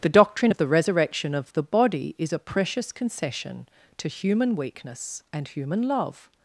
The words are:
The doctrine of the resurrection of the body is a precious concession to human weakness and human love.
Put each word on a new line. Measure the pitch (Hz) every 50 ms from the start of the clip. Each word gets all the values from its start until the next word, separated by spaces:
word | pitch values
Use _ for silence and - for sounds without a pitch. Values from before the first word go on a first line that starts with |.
The | - 165
doctrine | - 202 202 - - - -
of | 233 - -
the | 160
resurrection | 131 151 165 165 - 180 170 156 - - - - 147 143
of | 143 127 - -
the | 160 147
body | - - 214 247 240 180 143 131 151 - -
is | 160 151
a | 170
precious | 151 _ - - 196 190 - - 254 233 -
concession | - - 254 233 - - - 139 - - - - 123 123 127 _ _ _ _ _ _
to | - - 160
human | - - - 190 208 220 254 247 226
weakness | 156 135 127 _ - - 131 120 - - - - - _ _
and | - 151 143 -
human | - 147 135 139 175 214
love. | 240 262 285 254 170 - - - - _ _ _